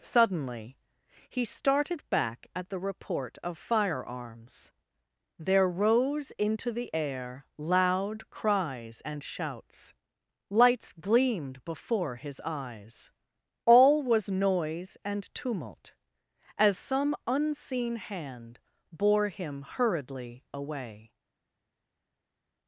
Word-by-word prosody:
Suddenly, 135 - +1 0.5
he 250 -2 -1
started 290 +7 +1
back 115 -2 -1
at 180 0 -6
the 190 - -4
report 180 -9 -5
of 175 -1 -5
firearms; 125 - -3 0.7
there 190 +3 +4
rose 240 +10 +2
into 220 +3 -1
the 240 +1 -5
air, 135 -4 -4
loud 185 +6 +1
cries 135 - -2
and 150 -1 -6
shouts; - - -7 0.6
lights 245 +3 +5
gleamed 195 - +1
before 165 - -2
his 140 +2 -9
eyes; 120 -8 -7 0.5
all 265 +6 +9
was 225 -6 +2
noise 185 -2 -1
and 205 0 -4
tumult, 185 - -6 0.6
as 205 -3 +6
some 280 +4 +1
unseen 260 -3 -1
hand 135 - -9 0.3
bore 210 +4 +3
him 155 -8 -7
hurriedly 135 - -3
away. 130 -7 -8
185 Hz, 95 wpm, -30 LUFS, 135-230 Hz, 0.7 s, all